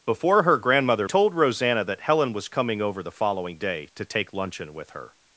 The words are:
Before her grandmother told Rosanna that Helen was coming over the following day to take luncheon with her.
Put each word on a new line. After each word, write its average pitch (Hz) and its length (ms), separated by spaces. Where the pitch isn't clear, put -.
Before 180 400
her 160 140
grandmother 123 500
told 190 300
Rosanna 123 500
that 95 160
Helen 151 320
was 104 160
coming 117 320
over 98 240
the 85 80
following 92 460
day 82 380
to 107 100
take - 260
luncheon 92 420
with 76 180
her. 60 260